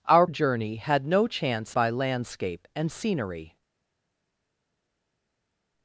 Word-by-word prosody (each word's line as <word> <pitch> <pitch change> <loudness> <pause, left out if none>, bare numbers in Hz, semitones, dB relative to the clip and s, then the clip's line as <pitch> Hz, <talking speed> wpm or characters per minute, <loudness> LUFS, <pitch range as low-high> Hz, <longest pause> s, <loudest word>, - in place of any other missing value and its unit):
Our 170 +3 +9
journey 125 -9 -1
had 140 +4 +1
no 190 +8 +4
chance 125 - -3
by 120 -2 +3
landscape 120 -8 -4
and 155 0 -2
scenery. 95 - -4
130 Hz, 90 wpm, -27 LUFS, 110-155 Hz, -, Our